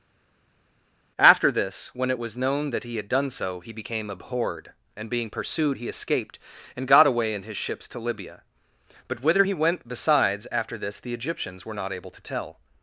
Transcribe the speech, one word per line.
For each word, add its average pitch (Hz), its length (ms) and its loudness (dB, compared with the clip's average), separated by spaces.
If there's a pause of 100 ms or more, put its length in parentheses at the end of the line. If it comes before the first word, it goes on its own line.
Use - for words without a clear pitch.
(1200)
After 160 320 8
this, 104 440 -2
when 127 160 0
it 123 80 0
was 117 220 -6
known 139 320 0
that 113 140 -2
he 120 120 -4
had 101 120 -4
done 135 220 2
so, 92 300 -4
he 113 140 -12
became 110 360 -6
abhorred, 95 640 -4 (240)
and 107 140 -8
being 117 180 -2
pursued 131 500 0
he 117 120 -6
escaped - 500 -4 (380)
and 131 100 -4
got 143 220 8
away 117 260 0
in 98 80 -6
his 101 160 -10
ships - 300 -6
to 120 120 -8
Libya; 101 440 -6 (640)
but - 140 -4
whither 180 220 4
he 190 120 2
went 156 340 0
besides 117 640 2
after 117 240 -2
this, 101 240 -4
the 120 140 -4
Egyptians 113 500 -6
were 113 80 -6
not 98 200 -4
able 92 180 -8
to - 100 -18
tell. 104 400 -6 (220)